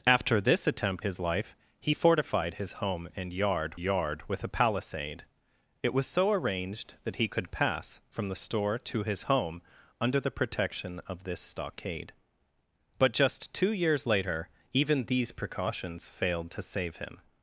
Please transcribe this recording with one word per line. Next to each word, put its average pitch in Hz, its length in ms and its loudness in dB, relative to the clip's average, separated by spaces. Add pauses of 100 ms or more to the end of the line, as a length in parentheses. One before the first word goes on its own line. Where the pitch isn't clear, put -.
After 123 340 4
this 123 240 4
attempt 101 400 0
his 95 220 -4
life 85 340 0 (240)
he - 140 -2
fortified 143 640 2
his 98 200 -6
home 87 400 -2
and 90 180 -4
yard 90 460 0
yard 87 500 0
with 95 160 -2
a - 40 -4
palisade. 80 760 -2 (600)
It 127 100 0
was 135 140 2
so 190 240 2
arranged 101 720 -2
that - 140 -6
he 113 100 4
could - 240 -4
pass 95 480 -2 (100)
from 104 200 -2
the 92 60 -2
store 104 420 0
to 110 260 -2
his 101 200 -2
home 87 380 0 (380)
under 127 200 2
the 131 120 -2
protection 92 760 -2
of 90 160 -8
this 90 180 -4
stockade. 80 720 -6 (840)
But 131 140 6
just - 400 2
two 202 200 2
years 165 340 2
later 92 420 2 (240)
even 139 340 2
these 127 260 2
precautions 92 760 -4
failed 85 440 0
to 87 100 -6
save 87 340 -2
him. - 240 -12 (220)